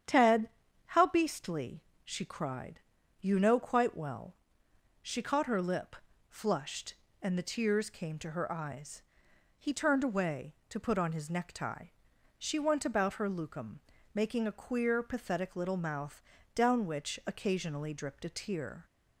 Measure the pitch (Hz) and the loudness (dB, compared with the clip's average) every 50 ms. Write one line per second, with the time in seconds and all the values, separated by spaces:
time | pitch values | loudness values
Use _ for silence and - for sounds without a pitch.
0 | _ - - 277 240 226 226 226 220 - _ _ _ _ _ _ _ - - 339 | _ 6 8 8 8 8 8 6 2 -4 _ _ _ _ _ _ _ 0 6 6
1 | 359 349 - 339 330 285 - - - - 170 151 127 113 - 160 _ _ _ _ | 6 6 6 2 2 2 -2 -8 -8 -6 -4 -4 -4 -6 -10 -16 _ _ _ _
2 | _ - - - 156 - - - 165 135 131 123 - - 160 - _ _ _ _ | _ -10 -8 -8 -6 -8 -4 -4 -4 -4 -4 -6 -8 -12 -14 -18 _ _ _ _
3 | _ _ _ _ - 190 202 190 196 214 240 247 247 - - 240 240 - - - | _ _ _ _ 0 2 4 6 6 6 6 4 2 2 2 2 2 2 0 -4
4 | 156 139 120 107 - 185 - _ _ _ _ _ _ _ _ _ _ _ _ _ | -6 -6 -6 -8 -10 -14 -18 _ _ _ _ _ _ _ _ _ _ _ _ _
5 | _ - - 247 - - 285 285 302 254 233 190 180 175 180 151 - - - - | _ -6 -6 -6 -2 0 0 0 2 2 0 0 2 0 0 -2 -2 -6 -18 -20
6 | - _ _ _ _ _ - - - 214 190 147 151 - - - - - - _ | -20 _ _ _ _ _ -16 -4 0 2 2 2 0 -8 -10 -10 -12 -12 -16 _
7 | _ _ _ _ - 196 180 180 180 - - 233 226 214 208 208 214 - - - | _ _ _ _ -2 -2 -2 -2 -2 -4 -4 0 2 2 2 2 0 -4 -8 -8
8 | 180 156 156 151 - 165 151 175 160 - 170 165 156 143 - 139 147 - - - | -8 -8 -6 -8 -8 -6 -4 -4 -4 -2 -4 -6 -6 -8 -8 -10 -12 -16 -16 -18
9 | _ _ _ - _ _ - _ _ _ _ _ - 294 285 - - 311 285 269 | _ _ _ -20 _ _ -20 _ _ _ _ _ -4 -4 -4 2 4 4 4 4
10 | 269 262 196 196 185 165 147 131 131 147 - _ _ _ - 214 - - 220 190 | 2 2 2 2 0 0 -2 -4 -8 -12 -16 _ _ _ -10 -6 -2 0 2 2
11 | 175 165 165 160 147 151 170 175 175 - - - 151 113 - - - - _ _ | 2 0 -2 -4 -4 -2 -4 -4 -4 -6 -8 -6 -6 -6 -6 -8 -14 -18 _ _
12 | _ _ _ _ _ _ _ _ - - - 311 285 311 302 285 - 294 214 208 | _ _ _ _ _ _ _ _ -6 -4 -2 0 2 2 2 2 0 0 2 2
13 | 190 196 - - 214 202 190 175 160 143 - 151 120 107 - - _ - - - | 2 2 0 -2 -2 -2 -2 -4 -6 -6 -8 -10 -10 -10 -12 -16 _ -20 -20 -20
14 | - - _ 202 220 214 - 240 226 214 202 - - - 254 240 240 233 233 233 | -20 -6 _ -2 -2 0 0 -2 -2 -2 -4 -8 -8 -4 -2 0 2 2 2 0
15 | 233 - 254 233 - - 185 170 185 - - 175 175 185 190 185 170 156 151 143 | 0 -4 -6 -8 -2 -2 -2 -2 -2 -4 -4 -4 -2 -2 -2 -2 -2 -2 -4 -4
16 | 143 147 - - _ - - - - _ _ - 233 240 247 240 214 165 156 143 | -6 -8 -12 -18 _ -20 -20 -20 -20 _ _ 4 4 6 4 2 0 -2 -4 -4
17 | - - - - - - - - - 208 185 180 - 170 147 147 151 151 151 - | -4 -6 -10 -6 -8 -10 -10 -4 -2 -2 0 0 -2 -4 -4 -4 -6 -6 -6 -6
18 | 151 139 - - - 165 - - - - 196 160 131 - - 170 - _ _ _ | -8 -8 -8 -8 -10 -10 -8 -8 -6 -6 -4 -4 -4 -8 -10 -14 -18 _ _ _
19 | _ _ _ _ | _ _ _ _